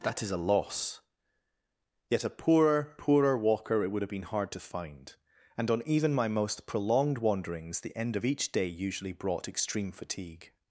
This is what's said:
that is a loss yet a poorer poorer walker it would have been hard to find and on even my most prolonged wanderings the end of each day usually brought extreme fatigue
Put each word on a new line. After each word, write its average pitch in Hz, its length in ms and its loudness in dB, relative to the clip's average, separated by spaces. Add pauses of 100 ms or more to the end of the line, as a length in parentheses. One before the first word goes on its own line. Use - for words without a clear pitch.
that 113 200 -4
is 101 80 -4
a 92 60 0
loss - 640 0 (1080)
yet 117 140 2
a 110 80 -4
poorer 151 680 4
poorer 139 400 4
walker 110 460 2
it 95 80 -2
would 104 100 -2
have 98 80 -4
been 95 220 -8
hard 101 200 -2
to 98 80 -10
find 76 560 -10 (400)
and 117 140 -2
on 117 160 2
even 151 280 2
my 123 140 2
most 107 380 -2
prolonged 120 540 0
wanderings 87 600 -2
the - 140 -10
end 113 200 -4
of 98 100 0
each 139 260 -2
day 95 160 2
usually 92 460 -4
brought 92 340 -4
extreme 98 440 -4
fatigue 85 600 -10 (160)